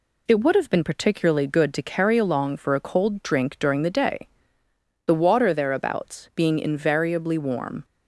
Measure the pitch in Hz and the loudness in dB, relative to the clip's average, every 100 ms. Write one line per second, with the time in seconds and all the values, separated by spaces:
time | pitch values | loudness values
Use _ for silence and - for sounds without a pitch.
0 | _ _ - 214 269 392 294 180 156 - | _ _ 2 4 4 2 2 0 0 0
1 | 208 202 170 151 139 165 147 143 - - | -2 2 0 2 0 2 0 -2 -6 -2
2 | 202 233 202 143 139 143 - 139 - 185 | 2 2 0 0 -2 -4 -2 -2 0 0
3 | 214 202 - 139 127 - 147 139 165 226 | 0 -4 -2 -2 -2 -2 -2 0 0 0
4 | 269 - - _ _ _ _ _ _ _ | -2 -4 -14 _ _ _ _ _ _ _
5 | - 160 175 233 226 151 139 135 - - | 0 2 4 4 2 2 -2 -2 -4 -6
6 | - - - - 160 156 - 147 151 151 | -8 -18 -10 -2 0 0 -2 -2 0 0
7 | 165 170 165 165 139 123 - - - _ | 0 -2 -2 -4 -2 -4 -6 -10 -14 _